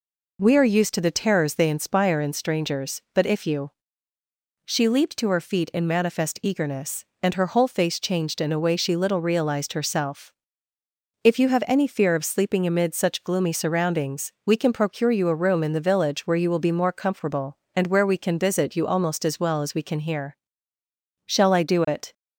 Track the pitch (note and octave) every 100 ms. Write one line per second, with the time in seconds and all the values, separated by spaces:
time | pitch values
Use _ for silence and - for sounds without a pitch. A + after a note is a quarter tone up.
0 | _ _ _ - G3+ C#4+ C4 G#3 G#3 -
1 | E3+ - A3+ G3 D3+ - D#3+ D3+ - G3
2 | G3 D#3 D3 C#3+ - D#3 D#3 C#3 C3+ -
3 | _ - F#3 G#3 E3+ D3 C#3+ _ _ _
4 | _ _ _ _ _ _ - - A3+ B3
5 | F4 - G#3+ F3+ - F#3 D#3+ F3 E3+ E3+
6 | F3 - D#3 - G3 F#3 D3 C3+ - -
7 | - _ F3+ F#3+ F3+ A#3 B3+ - E3+ -
8 | - F3 D#3 - D3+ D#3 E3 E3+ - E3+
9 | F#3+ F#3+ E3+ E3+ D3+ D3 C#3+ D#3 D3 D#3
10 | C#3 C#3+ - _ _ _ _ _ _ _
11 | _ _ A3+ A3+ C4 B3+ - C4 C#4 -
12 | F#3+ E3 - - G3+ F#3+ F3+ E3+ E3+ -
13 | F3 - - F#3 F3+ E3 E3 E3+ F3 E3
14 | C#3 C#3 - _ - A3 B3 A#3 G#3 -
15 | A#3 A3 F3 D#3 F#3 F3 D3+ D#3 E3+ G3
16 | D3+ C#3+ - E3+ F3 E3+ E3+ E3+ F3+ -
17 | F#3+ F#3+ D#3 C#3+ C3+ - _ - F3+ F#3+
18 | G3+ F#3 - E3+ F#3 F#3+ D3 - - F#3
19 | E3+ D#3 E3 - E3+ D#3 D3 D#3+ - D#3
20 | D#3 D3+ C#3 _ _ _ _ _ _ _
21 | _ _ - - F#3+ F3+ F3 F3+ D#3 D3
22 | - _ _